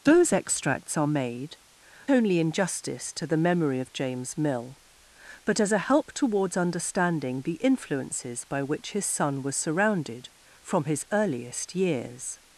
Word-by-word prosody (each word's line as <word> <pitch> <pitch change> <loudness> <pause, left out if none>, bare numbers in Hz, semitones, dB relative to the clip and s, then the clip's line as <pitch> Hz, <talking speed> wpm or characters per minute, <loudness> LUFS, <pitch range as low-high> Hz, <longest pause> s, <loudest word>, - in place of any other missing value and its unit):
Those 330 +3 +8
extracts - - 0
are 150 -2 +2
made, 135 -1 -3 0.5
only 220 -10 +5
in 160 -1 +1
justice 190 0 -2
to 165 - -4
the 160 - +1
memory 160 -6 +2
of 130 - -8
James 125 0 -5
Mill, 135 -3 -3 0.7
but 215 0 +2
as 215 -1 +3
a 215 - +5
help 280 +6 +2
towards 200 -9 0
understanding 175 -6 0
the 165 +5 -4
influences 145 - -1
by 140 -1 -3
which 150 +7 -4
his 205 -3 -1
son 140 -5 0
was 140 0 -2
surrounded 160 - 0 0.3
from 185 -7 0
his 150 -1 -2
earliest 140 - -1
years. 165 -8 -2
160 Hz, 150 wpm, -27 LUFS, 135-195 Hz, 0.7 s, Those